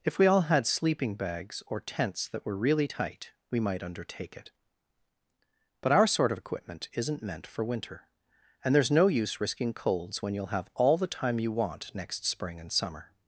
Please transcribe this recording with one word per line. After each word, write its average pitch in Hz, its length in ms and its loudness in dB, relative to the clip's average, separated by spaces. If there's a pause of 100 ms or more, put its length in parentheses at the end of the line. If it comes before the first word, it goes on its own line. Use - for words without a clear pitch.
If - 140 -2
we 196 80 6
all 190 160 6
had 151 240 2
sleeping 143 480 0
bags 92 540 -6
or 107 120 -4
tents - 480 -2
that - 160 -8
were 101 120 -4
really 143 320 2
tight, - 480 -8 (180)
we 120 80 0
might 98 240 -2
undertake 87 540 -10
it. - 140 -16 (1300)
But 127 100 0
our 190 160 8
sort 127 240 4
of 95 80 -2
equipment - 560 -10
isn't 139 300 -4
meant 82 240 -6
for - 180 -6
winter, 113 440 -8 (540)
and 131 120 2
there's 139 160 6
no 160 160 6
use 120 340 0
risking 113 320 -2
colds 90 500 -2
when 101 140 -2
you'll 98 120 -4
have 92 280 -4
all 139 240 4
the 185 80 0
time 120 320 -2
you 113 140 0
want 104 420 -4
next - 320 -6
spring 85 320 -4
and 82 140 -8
summer. - 420 -4 (140)